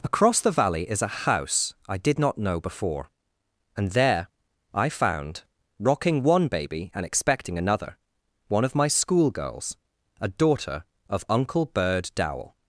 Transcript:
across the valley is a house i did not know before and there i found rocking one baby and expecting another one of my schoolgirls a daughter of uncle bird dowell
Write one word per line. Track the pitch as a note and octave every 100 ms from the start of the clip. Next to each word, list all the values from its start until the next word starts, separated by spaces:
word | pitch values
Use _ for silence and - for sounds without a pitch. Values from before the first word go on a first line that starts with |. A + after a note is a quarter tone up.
across | - - A3 A#3
the | A#3
valley | D#3 G2+ E2 F2
is | G#2
a | G2+
house | - - G2 C#2 - - - -
i | G2
did | C#3+ D3
not | C#3+ -
know | G2+ E2+
before | F2 - F#2+ D2 C2+ _ _ _ _ _ _ -
and | G2
there | G#2 C3+ F2+ E2+ _ _ _ _
i | G2 C3+
found | - A2 D#2+ C#2+ E2 _ _ _ _
rocking | A2 D3 F3+ D3+
one | C3 F3 A#2+
baby | E2+ D2 D#2+ F2+
and | -
expecting | F2+ - - C3+ - F2
another | F2+ G#2 - - _ _ _ _ _
one | G#2
of | B2+
my | - D3
schoolgirls | - - F3+ D3+ - C#2 A#1 - - _ _ _ _
a | G#2+
daughter | - D#3+ C#3 - D2 - _ _
of | G2 -
uncle | A2+ C3 E3+ D#3+
bird | G#2 F#2 F#2 F2+
dowell | - D#2+ C2 - _